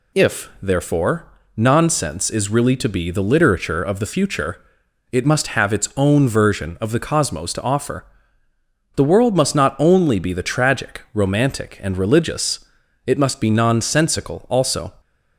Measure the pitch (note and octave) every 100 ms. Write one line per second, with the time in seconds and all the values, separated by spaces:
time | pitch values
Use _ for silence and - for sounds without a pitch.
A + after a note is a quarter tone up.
0 | _ G3 B2 - - - F#2+ F2+ - E2+
1 | F#2 E3 - _ _ - A#2+ D3+ E3 -
2 | D#2 E2 - A2 G2+ A2+ B2 C3 A#2+ F#2+
3 | E2+ F2+ G2 D3+ D#3+ F2 - D#2+ F#2 G2
4 | G#2 - G3 - D#2 - _ _ _ _
5 | _ B2 C3 D3+ - - G2+ G#2 - -
6 | C#3+ D3 C3+ A2 G#2+ G2 D#2 E2+ A2+ A2+
7 | - D3+ C#3+ D2+ F2 - A#2 C#3+ - D#2+
8 | - _ _ _ _ _ _ _ _ -
9 | C#3 G3 B3 F3 C#3+ D3+ C3+ - D#3 F#3+
10 | D#3+ G2+ F2+ F2+ - - B2+ B2 - -
11 | - G#2 F#2+ G2+ C3+ - - - G2 F#2
12 | F#2+ D#3 D#3+ - - - _ _ _ _
13 | - C3+ C3+ - A2 A2 A#2 A#2 - D3
14 | D#3+ - - F2 - B2 C3 - E2 _
15 | _ _ _